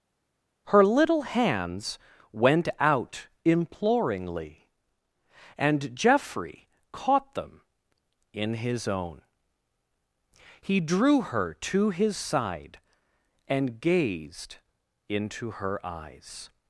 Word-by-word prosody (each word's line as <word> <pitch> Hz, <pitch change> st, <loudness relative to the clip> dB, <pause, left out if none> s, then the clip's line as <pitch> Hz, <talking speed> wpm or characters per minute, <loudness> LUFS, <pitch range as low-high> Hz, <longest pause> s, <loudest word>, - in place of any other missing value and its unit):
Her 205 Hz, 0 st, +9 dB
little 305 Hz, +9 st, +4 dB
hands 105 Hz, -, -2 dB, 0.3 s
went 135 Hz, +10 st, +4 dB
out 145 Hz, -6 st, +1 dB, 0.2 s
imploringly 160 Hz, -, -1 dB, 0.9 s
and 145 Hz, -3 st, 0 dB
Geoffrey 260 Hz, -, +1 dB, 0.2 s
caught 275 Hz, 0 st, 0 dB
them -, -, -10 dB, 0.7 s
in 105 Hz, +2 st, -4 dB
his 120 Hz, -1 st, -4 dB
own. 90 Hz, -8 st, -5 dB, 1.4 s
He 195 Hz, 0 st, 0 dB
drew 240 Hz, -, +3 dB
her -, -, -4 dB
to 205 Hz, +3 st, 0 dB
his 205 Hz, 0 st, 0 dB
side -, -, -4 dB, 0.7 s
and 135 Hz, -4 st, -2 dB
gazed 130 Hz, -, -2 dB, 0.5 s
into 105 Hz, +2 st, -5 dB
her 100 Hz, -1 st, -6 dB
eyes. 80 Hz, -6 st, -13 dB
145 Hz, 85 wpm, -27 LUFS, -, 1.4 s, Her